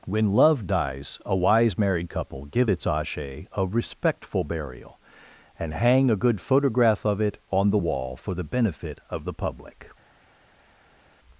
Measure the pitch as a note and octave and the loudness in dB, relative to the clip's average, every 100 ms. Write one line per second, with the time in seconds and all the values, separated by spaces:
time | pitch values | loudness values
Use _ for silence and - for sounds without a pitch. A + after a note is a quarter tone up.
0 | - G#2+ G#2+ G#2 D#3 C#3+ F2+ F#2 C#2 C2+ | -2 0 2 4 4 2 0 -2 -2 -6
1 | C#2 - - F#2+ F2+ A2 A#2+ F#2 G2+ F2+ | -10 -12 -4 0 4 4 2 2 2 0
2 | E2+ - D#2 C2+ C#2+ A#2 A#2 F2+ - D#2 | -2 -6 -6 -8 -4 -2 0 0 0 -2
3 | D2+ - C#2+ C2+ G2+ - F#2+ A2 - - | -2 -6 -8 -8 -8 -4 0 -2 -4 -2
4 | E3 - - G2+ D#2 E2 C#2+ B1 - - | -4 -4 -4 -4 -2 -4 -6 -10 -16 -20
5 | _ - - - _ - D#2+ E2 A#2+ C3 | _ -20 -20 -20 _ -6 -6 0 4 4
6 | C3+ G#2 B2 G#2+ - C#3 C#3 A2+ A#2 G#2+ | 4 4 2 0 2 2 4 4 4 4
7 | G#2+ G2+ G#2+ - _ F#2+ G2+ G2+ E2 C#2 | 0 0 -2 -2 _ 2 2 2 0 -2
8 | C2 C2 - F2 D#2 B2+ A2+ D#2+ D#2+ D2 | -4 -8 -6 -4 -2 0 0 -2 -8 -10
9 | _ E2 D#2 - F#2+ C#2 - - - - | _ -6 -6 -4 -4 -4 -16 -18 -20 -20
10 | _ _ _ _ _ _ _ _ _ _ | _ _ _ _ _ _ _ _ _ _
11 | _ _ _ | _ _ _